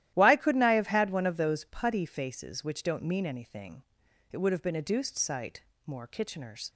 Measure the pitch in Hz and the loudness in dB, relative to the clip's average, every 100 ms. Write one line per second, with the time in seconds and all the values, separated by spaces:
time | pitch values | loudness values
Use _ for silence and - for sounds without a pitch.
0 | _ - 202 294 302 262 240 220 202 208 | _ 6 8 8 4 4 6 4 4 2
1 | 202 185 185 170 156 156 - - 240 214 | 2 2 0 0 0 0 -6 -4 -2 0
2 | 165 - 131 - 65 82 151 147 175 139 | -4 -4 -6 -8 -10 -8 -6 -4 -4 -2
3 | 156 190 175 127 117 107 98 104 _ _ | -2 -2 -4 -6 -10 -14 -14 -16 _ _
4 | _ _ _ 131 190 180 185 160 147 226 | _ _ _ -2 -2 0 -2 -4 -2 -2
5 | 277 - - 135 113 - _ _ - 131 | -2 -6 -4 -4 -8 -12 _ _ -10 -10
6 | 120 - 214 170 120 107 - | -10 -6 -6 -6 -12 -12 -14